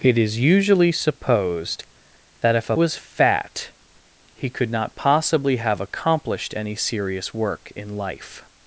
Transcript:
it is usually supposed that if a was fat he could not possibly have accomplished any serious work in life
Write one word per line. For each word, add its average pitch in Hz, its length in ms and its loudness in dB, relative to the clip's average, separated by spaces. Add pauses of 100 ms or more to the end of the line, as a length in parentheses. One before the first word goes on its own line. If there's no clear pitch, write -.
it 123 160 6
is 110 220 0
usually 180 520 4
supposed 95 920 -2 (580)
that 117 140 2
if 113 160 -2
a 117 60 2
was 165 200 0
fat - 720 -2 (680)
he 127 140 -4
could 117 200 -2
not 113 240 -4
possibly 139 640 2
have 110 240 -2
accomplished 117 760 -2
any 107 200 -4
serious 95 580 -4
work 110 420 -4
in 104 220 -8
life 95 460 -10 (220)